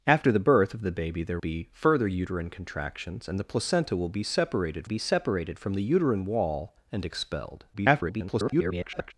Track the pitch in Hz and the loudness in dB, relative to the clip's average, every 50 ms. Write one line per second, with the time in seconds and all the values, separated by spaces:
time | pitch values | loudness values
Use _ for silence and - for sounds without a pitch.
0 | _ - 151 156 - 139 107 104 95 147 139 110 95 - - 113 104 92 87 85 | _ 6 4 6 6 4 4 6 6 6 6 6 6 4 0 -4 -4 -4 -2 -2
1 | 82 82 80 85 82 - 87 87 87 82 80 82 82 _ _ - - 160 156 135 | -4 -4 -2 -4 -4 -4 -4 -4 -2 -4 -4 -4 -6 _ _ 0 2 2 4 4
2 | 113 101 92 90 90 87 92 87 82 85 - - 90 - - 80 71 71 - - | 2 0 0 0 -2 -2 -4 -6 -6 -6 -8 -10 -12 -8 -6 -6 -6 -6 -8 -10
3 | - 85 85 - - - 90 98 107 - - 120 - - - 175 156 - 104 90 | -10 -10 -10 -10 -8 -6 -4 -4 -4 -2 -2 -4 0 2 0 0 0 0 0 0
4 | 87 85 90 104 104 - - - 170 - - 107 90 80 78 82 - - 110 113 | 0 -2 -2 -4 -4 -2 0 0 0 0 0 -2 -2 -2 -4 -8 -6 -4 -6 -4
5 | - - 185 180 - - 101 90 82 82 85 - - 104 98 98 101 113 160 190 | 0 0 0 0 2 0 -2 -2 -2 -4 -8 -6 -6 -4 -2 -2 0 2 2 2
6 | 170 139 113 98 92 95 110 117 95 80 76 71 78 - _ _ _ _ - 101 | 2 2 0 0 -2 -2 -2 0 0 0 -2 -6 -8 -10 _ _ _ _ -6 -6
7 | 85 85 - - - _ - 73 53 - - - - _ _ 101 101 131 147 147 | -6 -6 -6 -8 -6 _ -6 -6 -6 -8 -14 -18 -20 _ _ 2 4 4 4 4
8 | - 80 101 113 87 95 - 107 101 - 127 165 - 95 92 87 87 - - - | 2 -2 -2 -4 -6 -2 -2 0 0 2 2 2 0 2 -2 -2 -4 -4 -6 -8
9 | - - - | -8 -8 -14